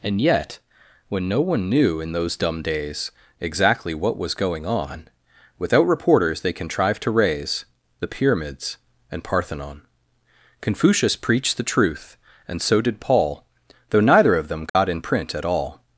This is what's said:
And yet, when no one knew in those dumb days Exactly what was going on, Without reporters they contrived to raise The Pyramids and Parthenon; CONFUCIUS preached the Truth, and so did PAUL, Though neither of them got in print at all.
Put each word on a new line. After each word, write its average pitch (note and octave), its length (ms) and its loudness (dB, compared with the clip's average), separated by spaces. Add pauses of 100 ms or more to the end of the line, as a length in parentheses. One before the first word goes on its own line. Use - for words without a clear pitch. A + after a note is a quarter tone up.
And G2+ 180 -2
yet, C3 380 0 (500)
when F#2 180 -2
no G#2+ 140 0
one D3 280 0
knew G2+ 320 2
in D#2+ 100 -6
those E2+ 260 -2
dumb E2 240 -2
days D2+ 500 -6 (320)
Exactly E2+ 520 0
what F#2+ 240 -2
was E2+ 140 -4
going E2+ 320 -2
on, D#2+ 420 -4 (520)
Without B2+ 280 4
reporters C#3 540 2
they F2+ 120 -2
contrived F#2+ 500 -2
to A#2 80 0
raise F2 540 0 (340)
The - 80 -4
Pyramids D#2+ 680 -2 (340)
and E2+ 120 -8
Parthenon; D2+ 580 -4 (800)
CONFUCIUS A#2+ 560 2
preached - 400 -2
the A#2 80 -6
Truth, - 520 0 (300)
and F2 140 -6
so G#2+ 200 2
did A#2 200 -2
PAUL, D#2+ 420 0 (460)
Though G#2+ 120 4
neither C3+ 360 6
of D#2 100 -2
them D#2 180 -6
got F#2 240 2
in E2 120 -4
print F2 340 -4
at D2+ 100 -6
all. E2 360 -4 (160)